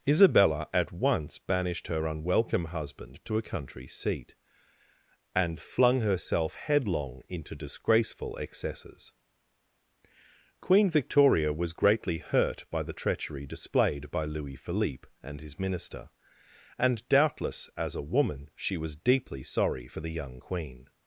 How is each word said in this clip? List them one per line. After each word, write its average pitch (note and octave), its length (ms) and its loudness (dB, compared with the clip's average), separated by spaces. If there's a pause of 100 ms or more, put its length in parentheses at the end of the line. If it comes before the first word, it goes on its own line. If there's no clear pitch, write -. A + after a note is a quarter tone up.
Isabella G#2+ 640 6
at F2+ 180 2
once F2 460 0
banished F#2 480 -2
her D#2+ 220 0
unwelcome F2 580 0
husband D2 600 -8
to G#2+ 120 -2
a - 60 0
country C2+ 420 -6
seat, D2 480 -4 (1000)
and E2+ 240 0
flung B2+ 420 2
herself F#2 540 0
headlong D#2+ 760 -2
into E2+ 260 -6
disgraceful D#2 840 0
excesses. - 760 -6 (1500)
Queen G3 280 4
Victoria B2 600 4
was D#2+ 220 -2
greatly G2+ 440 2
hurt E2+ 540 -2
by D#2+ 100 -2
the D#2+ 120 -6
treachery D2+ 520 -4
displayed D2+ 640 0
by D#2+ 140 -2
Louis D2+ 320 -4
Philippe G2+ 520 -4 (140)
and C#2+ 200 -8
his D2+ 180 -12
minister, E2+ 500 -4 (680)
and B2+ 320 0
doubtless, C3+ 680 2
as D#2+ 200 -2
a D#2 60 -2
woman D#2 540 -2
she - 220 -4
was D#2 180 -4
deeply A2+ 480 0
sorry D2 440 0
for - 120 -8
the D#2+ 120 -4
young C2+ 280 -6
queen. C2+ 520 -8 (180)